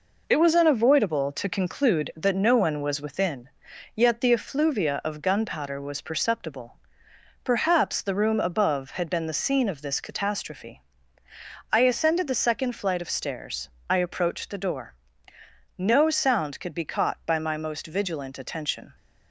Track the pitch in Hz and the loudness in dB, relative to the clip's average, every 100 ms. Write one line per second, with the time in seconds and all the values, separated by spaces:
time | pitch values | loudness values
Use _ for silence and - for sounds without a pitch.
0 | _ _ _ 294 339 330 330 233 233 285 | _ _ _ 4 6 6 4 6 6 6
1 | 202 151 139 - 196 - 185 - - 165 | 4 0 -2 -2 -4 -2 -2 2 2 2
2 | 147 - 196 190 208 247 170 151 143 143 | -2 -2 0 2 2 4 2 0 -2 -4
3 | 143 - 190 131 120 _ - - - - | -6 -2 -2 -2 -12 _ -20 -20 -14 2
4 | 240 240 247 233 - 269 311 240 156 143 | 2 4 2 2 0 0 2 2 0 0
5 | 156 151 185 202 220 160 139 139 139 143 | -4 -2 0 0 0 -4 -6 -6 -6 -8
6 | - 156 - 175 160 139 117 - _ _ | -8 -4 -2 -2 -4 -10 -14 -18 _ _
7 | _ - - _ - 233 - 339 202 - | _ -20 -20 _ -2 0 2 2 2 -2
8 | - 190 214 220 180 175 190 143 135 - | -2 0 0 0 0 2 2 0 -4 -6
9 | 165 170 160 151 - 277 233 147 147 - | -2 -2 -2 -4 0 0 0 -2 -6 -6
10 | - - 202 202 - - 113 113 _ _ | -8 -4 -4 -4 -8 -12 -14 -18 _ _
11 | _ _ _ - - - - 220 254 240 | _ _ _ -20 -18 -20 -2 4 4 4
12 | 311 339 294 247 240 220 254 233 196 180 | 2 2 0 0 0 0 -2 -2 -2 -2
13 | 170 - 151 123 113 - - - - 185 | -2 -4 -4 -6 -8 -10 -12 -18 -2 0
14 | 180 - 175 - - 196 185 139 113 _ | 0 0 -2 -2 -10 -4 -4 -4 -8 _
15 | _ _ - - - - _ - 190 247 | _ _ -20 -20 -20 -20 _ -2 2 4
16 | 311 302 269 220 151 143 175 156 160 - | 4 2 2 2 0 -4 -8 -6 -4 0
17 | 165 - - 160 160 156 156 151 - 170 | 0 -2 -2 0 0 -2 -4 -6 -6 -4
18 | 185 156 135 135 127 165 151 - - - | -2 -4 -6 -10 -8 -6 -6 -8 -12 -20
19 | _ _ _ | _ _ _